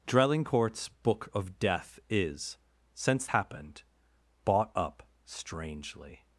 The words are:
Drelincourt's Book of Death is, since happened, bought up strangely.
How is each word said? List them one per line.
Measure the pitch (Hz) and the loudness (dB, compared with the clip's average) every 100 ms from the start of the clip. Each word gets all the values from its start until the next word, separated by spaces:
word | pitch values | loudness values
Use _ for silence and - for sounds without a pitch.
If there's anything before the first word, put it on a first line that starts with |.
| - | 4
Drelincourt's | 127 135 156 151 123 113 - - | 6 6 4 2 2 2 -2 -14
Book | _ 120 104 - | _ 0 0 -2
of | 104 92 95 | -6 -6 -2
Death | 101 85 - - _ | 0 0 -4 -20 _
is, | 107 85 71 - - _ _ _ | 0 0 -4 -12 -14 _ _ _
since | - - 131 - | -4 -2 -2 0
happened, | 117 123 76 76 - _ _ _ _ _ _ | -2 -2 -12 -16 -18 _ _ _ _ _ _
bought | - 98 110 - | 2 2 2 -2
up | 82 - - _ | -4 -8 -20 _
strangely. | - - - 82 80 73 73 - 73 - _ | -18 -16 -12 -8 -8 -10 -12 -14 -18 -20 _